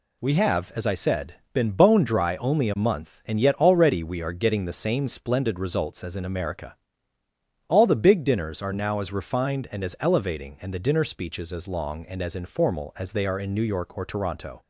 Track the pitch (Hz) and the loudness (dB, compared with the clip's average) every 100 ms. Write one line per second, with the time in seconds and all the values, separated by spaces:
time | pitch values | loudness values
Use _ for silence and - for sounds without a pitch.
0 | _ _ 127 151 208 90 90 - 107 95 | _ _ -2 2 2 0 -2 -4 -2 0
1 | 156 87 73 - _ 131 113 95 202 220 | 0 0 -4 -16 _ -2 -2 6 6 6
2 | 120 110 87 92 123 156 113 101 113 78 | 4 2 0 -2 -2 0 0 0 0 -2
3 | 82 - - 110 131 - 165 180 160 92 | -8 -16 -6 2 2 4 4 6 4 4
4 | 80 87 82 87 110 104 90 - 110 127 | -2 -4 -4 0 0 2 -2 -2 0 -2
5 | 135 - - 123 117 90 92 98 78 - | -2 -4 0 0 0 -2 -2 0 -2 -4
6 | 90 95 92 95 82 - - - _ _ | -6 -6 -4 -2 -4 -6 -14 -18 _ _
7 | _ _ _ _ _ _ _ 175 226 127 | _ _ _ _ _ _ _ 4 6 6
8 | 165 202 135 110 80 80 98 98 104 104 | 6 6 2 0 -2 -6 -6 -4 -2 -2
9 | 95 98 - 127 135 139 123 104 92 - | -2 -4 -2 -2 -2 -4 -6 -6 -4 -2
10 | 160 175 95 76 69 73 95 92 107 160 | 0 0 0 -6 -8 -10 -8 -4 0 0
11 | 147 - 85 - 82 87 95 87 73 78 | 0 -4 -8 -6 -6 -6 -4 -4 -4 -6
12 | 82 92 87 90 87 - 160 82 73 - | -8 -6 -4 -4 -6 -2 0 -2 -8 -6
13 | 92 107 98 95 98 101 113 95 87 - | -4 -2 -2 -4 -4 -2 -2 -2 -6 -8
14 | 92 104 92 76 76 62 | -6 -4 -4 -4 -10 -14